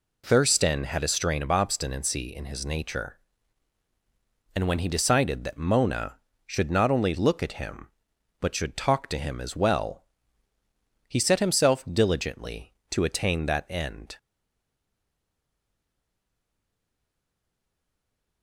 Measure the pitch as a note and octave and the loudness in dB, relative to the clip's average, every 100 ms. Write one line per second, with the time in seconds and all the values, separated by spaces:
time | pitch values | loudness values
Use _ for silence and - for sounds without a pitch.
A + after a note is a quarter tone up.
0 | _ _ - A#2+ C#3 - E2+ C#2+ C2+ D#2+ | _ _ 2 4 4 2 2 0 -2 -4
1 | D2 - F2 D2+ C#2+ F2+ G2+ - C#2 C2+ | -2 0 0 0 0 0 0 -2 -4 -4
2 | C#2+ D2+ B1 - C#2 C2+ C#2 D#2 - C2 | -4 -4 -8 -10 -10 -8 -4 -4 -4 -6
3 | A1 - _ _ _ _ _ _ _ _ | -8 -14 _ _ _ _ _ _ _ _
4 | _ _ _ _ _ F#2+ F2+ E2+ F2 D#2+ | _ _ _ _ _ -2 0 0 0 0
5 | - B2+ A2 C2 A#1+ - E2 A#2 A2+ A#1 | 2 2 2 -4 -8 -6 0 2 2 -2
6 | G#1 - _ _ - - D#2 F#2 A#2 C3+ | -6 -10 _ _ -6 -2 0 2 2 2
7 | G2 D#2+ A#2 E3+ C#2+ - A1+ G1+ - _ | 2 2 0 0 -6 -6 -10 -10 -18 _
8 | _ _ _ _ F2+ - D#2 - - C3+ | _ _ _ _ -4 -2 -6 -2 0 0
9 | - D2 D2 B1 B1 D#2 G2+ D#2 G#1+ - | 0 -4 -4 -6 -8 0 2 2 -2 -10
10 | _ _ _ _ _ _ _ _ _ _ | _ _ _ _ _ _ _ _ _ _
11 | _ B2 - F#3 G3 - C#3+ C3 - F2+ | _ -2 2 2 4 4 4 4 0 2
12 | G#2 D#2+ - - A#1+ A1 - _ _ - | 4 4 -2 -8 -10 -10 -14 _ _ 0
13 | D#2+ - G2+ E2+ D2+ D2+ - F2+ C#2+ A1 | 0 0 0 0 0 -2 -2 -6 -6 -8
14 | G#1 - _ _ _ _ _ _ _ _ | -16 -18 _ _ _ _ _ _ _ _
15 | _ _ _ _ _ _ _ _ _ _ | _ _ _ _ _ _ _ _ _ _
16 | _ _ _ _ _ _ _ _ _ _ | _ _ _ _ _ _ _ _ _ _
17 | _ _ _ _ _ _ _ _ _ _ | _ _ _ _ _ _ _ _ _ _
18 | _ _ _ _ | _ _ _ _